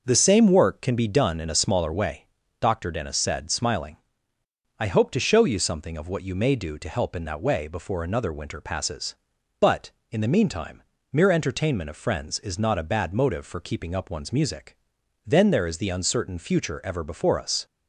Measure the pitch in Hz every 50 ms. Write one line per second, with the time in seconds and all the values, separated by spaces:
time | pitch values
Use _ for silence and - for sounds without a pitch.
0 | _ 123 123 - - 185 196 226 233 196 180 190 120 95 - _ - 135 120 113
1 | 120 107 98 143 131 92 80 80 80 80 78 - - - 98 90 82 78 80 92
2 | 104 82 65 - _ _ _ _ _ _ _ _ - 117 110 - - 87 82 85
3 | 71 67 - - - 98 80 67 73 82 - - 123 120 113 87 69 76 - _
4 | _ _ _ _ _ _ _ _ _ _ _ _ _ _ _ _ 113 104 92 202
5 | 240 - - 131 - - - 220 233 185 110 90 - - 87 78 - 82 80 78
6 | 76 90 92 90 90 95 90 92 110 135 143 117 90 82 76 - - 87 - 123
7 | 107 - - 90 82 76 76 76 92 139 135 87 76 78 82 87 - - 98 85
8 | 82 85 101 127 117 85 78 71 76 71 - 76 _ - 85 76 - - 71 64
9 | - - - _ _ _ _ _ _ _ _ _ 208 175 95 - - - _ _
10 | _ _ - 110 107 117 151 214 226 151 - 82 69 69 64 - _ _ _ _
11 | _ _ - 143 185 202 175 165 - 139 117 - 156 156 139 95 80 73 76 -
12 | - 127 104 76 69 76 - - - 104 85 87 110 110 107 87 80 78 107 110
13 | 95 82 92 113 139 135 87 73 71 - - 87 _ - - - - 82 87 95
14 | - - 90 76 73 - 113 139 160 107 90 71 _ - _ _ _ _ _ _
15 | _ _ _ _ _ 104 120 170 208 214 165 113 87 85 80 80 104 98 87 92
16 | 90 - - 127 101 - 92 85 - - 185 156 - - 80 69 - 95 87 87
17 | 80 78 - - - 175 98 71 - - - - - _ _ _ _